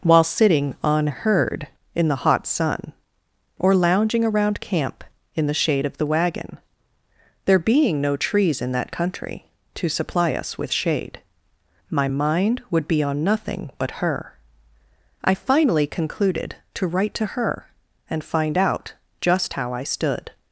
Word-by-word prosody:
While 165 -1 +8
sitting 165 - +3
"on 150 0 +2
herd" 175 +8 0 0.3
in 170 -1 +2
the 140 -4 -1
hot - - +3
sun, - - -1 0.7
or 190 +1 +5
lounging 205 +6 +3
around 210 -2 +1
camp 160 -9 -3 0.3
in 155 - +1
the 145 - 0
shade 145 -2 +2
of 145 - -5
the 155 - 0
wagon 160 +3 -1 0.9
there 190 -1 +6
being 225 - +3
no 145 0 +1
trees 165 - +1
in 125 +1 -2
that 125 0 -2
country 175 +2 -5 0.3
to 170 - -2
supply 170 +1 0
us - - -5
with - - -5
shade - - -1 0.7
my 140 -1 +1
mind 155 - +1
would 165 -3 0
be 155 -2 +2
on 145 +1 -1
nothing 215 +3 -1
but - - -5
her. - - -3 0.9
I 190 - +4
finally 250 - +3
concluded 165 +3 -2 0.2
to 190 - -1
write 185 +4 -1
to 220 - 0
her 235 +4 -3 0.4
and 160 -1 -3
find 155 0 -1
out 190 +1 0 0.3
just 180 +1 +2
how 125 -2 -4
I 125 +2 -4
stood. - - -2
165 Hz, 150 wpm, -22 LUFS, 150-195 Hz, 0.9 s, While